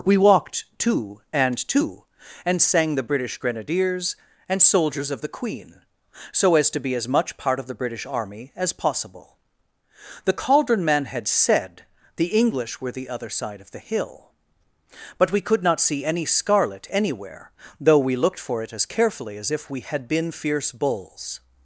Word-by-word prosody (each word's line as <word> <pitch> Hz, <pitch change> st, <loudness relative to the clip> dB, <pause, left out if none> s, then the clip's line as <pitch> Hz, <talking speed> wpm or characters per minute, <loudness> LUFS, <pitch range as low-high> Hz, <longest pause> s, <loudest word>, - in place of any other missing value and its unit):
We 195 Hz, +1 st, +6 dB
walked 195 Hz, -1 st, +5 dB
two 110 Hz, -, -1 dB
and 130 Hz, -4 st, +2 dB
two, 290 Hz, -, -1 dB, 0.4 s
and 180 Hz, -1 st, +1 dB
sang 160 Hz, -4 st, +4 dB
the 135 Hz, -, -1 dB
'British 125 Hz, -1 st, -3 dB
Grenadiers' 180 Hz, +10 st, -2 dB, 0.3 s
and 190 Hz, +1 st, 0 dB
'Soldiers 150 Hz, -7 st, +6 dB
of 140 Hz, -, -5 dB
the 150 Hz, -, -4 dB
queen' 240 Hz, -, -9 dB, 0.5 s
so 185 Hz, -4 st, +5 dB
as 150 Hz, -2 st, +5 dB
to 150 Hz, -, -4 dB
be 135 Hz, -2 st, -3 dB
as 120 Hz, -2 st, -3 dB
much 130 Hz, -, 0 dB
part 130 Hz, -1 st, -1 dB
of 130 Hz, -, -9 dB
the 130 Hz, -, -8 dB
British 120 Hz, -3 st, -6 dB
Army 110 Hz, +4 st, -7 dB
as 185 Hz, -1 st, -1 dB
possible. -, -, -4 dB, 0.9 s
The -, -, +3 dB
Cauldron 260 Hz, -8 st, +3 dB
Man 150 Hz, -3 st, +2 dB
had -, -, -7 dB
said -, -, +2 dB, 0.3 s
the 175 Hz, +6 st, 0 dB
English 220 Hz, -, 0 dB
were 130 Hz, -1 st, -5 dB
the 130 Hz, +1 st, -10 dB
other 120 Hz, -2 st, -8 dB
side 105 Hz, -2 st, -5 dB
of 100 Hz, -, -22 dB
the -, -, -12 dB
hill. -, -, -6 dB, 0.8 s
But 185 Hz, 0 st, +3 dB
we 205 Hz, -, +2 dB
could 220 Hz, 0 st, 0 dB
not 170 Hz, -2 st, +3 dB
see 140 Hz, -2 st, +2 dB
any 160 Hz, +1 st, -2 dB
scarlet 175 Hz, -, +2 dB
anywhere, 140 Hz, -, -4 dB, 0.3 s
though 155 Hz, -1 st, +7 dB
we 130 Hz, -2 st, +1 dB
looked 185 Hz, +9 st, 0 dB
for 120 Hz, -4 st, -4 dB
it 110 Hz, -, -10 dB
as 110 Hz, -, +1 dB
carefully 210 Hz, -, -2 dB
as 105 Hz, -, -3 dB
if 150 Hz, 0 st, -5 dB
we 135 Hz, -1 st, -6 dB
had 145 Hz, -4 st, -7 dB
been 165 Hz, +1 st, -1 dB
fierce 150 Hz, -2 st, -2 dB
bulls. 115 Hz, -, -5 dB
150 Hz, 175 wpm, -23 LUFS, 125-185 Hz, 0.9 s, though